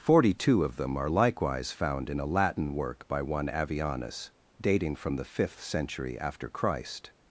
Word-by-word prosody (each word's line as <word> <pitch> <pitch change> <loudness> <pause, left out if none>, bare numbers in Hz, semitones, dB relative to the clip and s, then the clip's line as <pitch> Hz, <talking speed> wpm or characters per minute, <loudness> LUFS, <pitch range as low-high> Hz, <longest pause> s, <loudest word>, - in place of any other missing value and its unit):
Forty 155 - +8
two - - +5
of - - -3
them 65 0 -2
are 70 +2 -1
likewise 75 - +3
found 70 -2 -2
in 70 0 -2
a 70 - -3
Latin 80 -3 +1
work 70 -4 -5
by 70 0 -1
one 75 +1 -2
Avianus, 75 -4 -3 0.3
dating 95 -7 +2
from 70 - -3
the 70 - -3
fifth - - -3
century 65 -2 -4
after - - -5
Christ. - - -3
75 Hz, 175 wpm, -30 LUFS, 70-80 Hz, 0.3 s, Forty